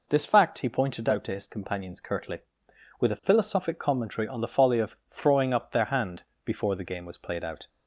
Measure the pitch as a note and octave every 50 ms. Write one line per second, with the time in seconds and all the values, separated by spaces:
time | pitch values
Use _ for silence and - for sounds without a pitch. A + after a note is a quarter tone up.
0 | _ _ D3+ D3 - - - G#3 F3+ - - - - A#2+ - - C3+ C#3 - -
1 | A#2 C3 A2 G#2+ - - G2 G2 - - - G#2+ F#2+ - G#2 G2 F#2+ F#2 F#2 -
2 | - - G2+ F#2+ - - F2 - _ _ _ _ _ _ _ - - - - _
3 | A#2 A2 - - _ - G3+ A3+ F#3+ - - F3+ - - D#3+ - - - C3+ B2+
4 | A2+ G2+ - - G#2+ G#2 C3 A#2 A2+ - - - C3+ B2+ B2 A#2 G#2+ G#2 - _
5 | _ _ - - - D3 C#3 C#3 C3 C3 B2 A#2 - - - A#2+ A2+ - C#3 C3
6 | A2 F#2 F2 E2+ - _ _ _ _ - A2 - - G#2 F#2+ F#2 F#2 - F#2 F2+
7 | F2 E2+ E2 - - - F2 E2+ E2 E2 D#2 - - _ _ _ _